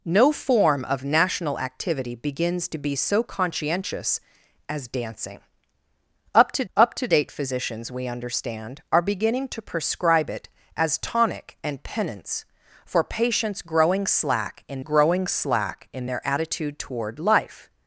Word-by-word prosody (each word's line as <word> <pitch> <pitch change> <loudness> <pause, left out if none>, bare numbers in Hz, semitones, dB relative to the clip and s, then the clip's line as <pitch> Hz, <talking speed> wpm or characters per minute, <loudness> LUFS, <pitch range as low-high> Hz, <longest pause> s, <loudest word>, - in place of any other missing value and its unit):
No 210 - +6
form 205 - +3
of 135 -1 -2
national 155 +1 +2
activity 130 -1 -3
begins 170 +8 -2
to 160 - -6
be 145 0 -2
so 205 +10 +2
conscientious 180 -4 -1 0.5
as 145 -3 -5
dancing. 115 -3 -6 0.9
Up 240 +2 +8
to 260 - 0
up 230 +2 +7
to 250 - -2
date 150 - +3
physicians, 125 -4 -4
we 125 0 -5
understand, 120 0 -5
are 170 - +6
beginning 220 +8 0
to 225 - -7
prescribe 165 -2 +1
it - - -8 0.3
as 160 -1 +2
tonic 235 -1 -1
and 145 -3 -4
penance 160 - -4 0.4
for - - +2
patients 225 -3 0
growing 170 +4 +2
slack 150 -6 +1
in 135 -1 -7
growing 155 +6 +3
slack - - -1
in 125 -1 -6
their 125 -1 -4
attitude 150 +1 -2
toward 115 0 -6
life. 215 +6 +1
155 Hz, 140 wpm, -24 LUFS, 130-190 Hz, 0.9 s, Up